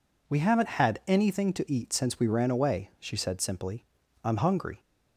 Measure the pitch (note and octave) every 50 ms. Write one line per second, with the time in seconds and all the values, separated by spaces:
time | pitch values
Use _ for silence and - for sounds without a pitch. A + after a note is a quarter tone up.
0 | _ _ _ _ _ _ C#3+ D3 D3+ G#3 A#3 A3+ - - - - C#3 A2+ G2+ -
1 | _ - F#3+ G3 G#3+ G#3 - - G3 G3 F3+ - - - C#3+ A#2+ A2+ _ - -
2 | C3 B2 - - B2 A2 G#2+ A#2 A#2+ B2+ B2+ A#2+ C#3 C#3+ A2 - G#2 - _ _
3 | - - - G#2 - F#2+ F#2 F#2 - - G2 F2+ - F#2 G2+ A#2+ _ _ _ _
4 | _ _ _ _ - A#2 A2+ G#2 - F3+ G3 F3 - - - - _ _ _ _
5 | _ _ _